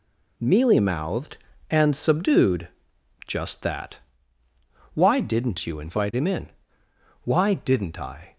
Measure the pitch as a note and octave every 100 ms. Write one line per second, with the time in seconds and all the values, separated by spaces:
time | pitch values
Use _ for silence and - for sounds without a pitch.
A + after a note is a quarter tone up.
0 | _ _ _ _ A#2 G#3 C4 E3 G2+ E2
1 | D#2 G#2 D#3 - - - - D#3 D3+ C#3+
2 | - D#3 G#3+ C4 A2 F2 F2+ _ _ _
3 | _ _ - F2+ E2 - F2+ D2 - -
4 | _ _ _ _ _ _ _ _ - -
5 | F#3 C4+ B2+ A#2 B2+ F#2+ - D#2 D#2 G#2+
6 | G2+ B2 E3+ E3+ D2+ _ _ _ _ _
7 | _ _ - C#3+ G3+ F#3 - C3 F2+ -
8 | C2 C#2+ E2